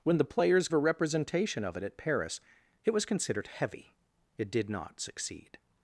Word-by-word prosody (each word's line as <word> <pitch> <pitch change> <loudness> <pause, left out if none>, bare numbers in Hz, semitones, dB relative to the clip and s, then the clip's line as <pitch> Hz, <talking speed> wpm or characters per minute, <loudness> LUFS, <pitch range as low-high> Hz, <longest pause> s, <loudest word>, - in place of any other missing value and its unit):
When 165 +1 +5
the 145 - +5
players 180 +4 +5
a 155 - +6
representation 160 - +1
of 90 -3 -5
it 90 - -5
at 100 - -7
Paris, - - -1 0.4
it 220 - +5
was 210 0 +2
considered 210 -6 -1
heavy; - - -6 0.4
it 110 -3 -3
did 110 -1 0
not, 100 - -7
succeed. - - -7
160 Hz, 175 wpm, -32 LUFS, 110-180 Hz, 0.4 s, a